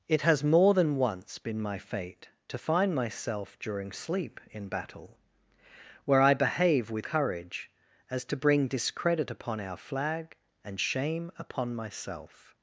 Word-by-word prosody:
It 155 -2 +3
has 150 -2 +5
more 170 +7 +8
than 165 -7 +3
once 110 -7 -1
been 110 -1 -5
my 105 -2 -3
fate 95 -3 -8 0.2
to - - -5
find 175 +2 +2
myself 110 -4 -4
during 100 -2 -5
sleep 170 - -4
in 105 -2 -9
battle, - - -8 0.9
where 135 -1 +6
I 140 +1 +9
behave 145 -6 +3
with 110 -1 -4
courage 100 - -2 0.4
as 130 -1 -3
to 145 - -3
bring 145 0 +4
discredit 155 +5 0
upon 110 -3 -5
our 95 -3 -7
flag 155 - -4 0.3
and 95 -2 -5
shame 160 +6 -1
upon 120 -2 -5
myself. 110 -3 -9
135 Hz, 145 wpm, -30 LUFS, 110-160 Hz, 0.9 s, I